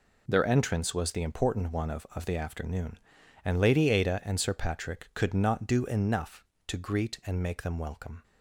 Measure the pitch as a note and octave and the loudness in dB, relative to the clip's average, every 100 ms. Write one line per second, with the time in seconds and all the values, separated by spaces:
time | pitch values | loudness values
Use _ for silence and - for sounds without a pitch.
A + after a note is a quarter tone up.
0 | _ _ - F#2+ G2+ B2+ - E2+ E2 F2 | _ _ 2 2 6 4 4 -2 0 -2
1 | E2+ F2+ E2 - B2+ - E2+ E2 D#2+ D#2 | -2 -2 -4 0 0 0 -2 -2 -2 -6
2 | - - E2+ E2+ D2+ - D#2+ F#2 E2 - | -8 -8 -4 -4 -4 -6 -4 -4 -4 -10
3 | _ - - - F#2 F2+ G#2 C#3 D3+ G2+ | _ -20 -20 -8 -2 4 6 6 4 4
4 | F2+ F#2 G#2+ F#2+ - F#2+ F2+ D#2+ - - | 2 0 -2 -2 -2 -2 -2 -2 -8 -10
5 | - - G2+ G2 G#2 A2+ G2+ B2 - A2+ | -10 -2 0 2 2 0 0 0 2 0
6 | G2+ A2 D#2 - _ _ - F2+ F#2+ G#2 | 2 0 -4 -14 _ _ -10 -8 -2 -2
7 | A2+ - - F2+ F2 E2+ F2+ E2+ D#2 C#2+ | -2 -6 -4 -2 -2 -2 -4 -4 -6 -8
8 | - E2 _ _ | -12 -14 _ _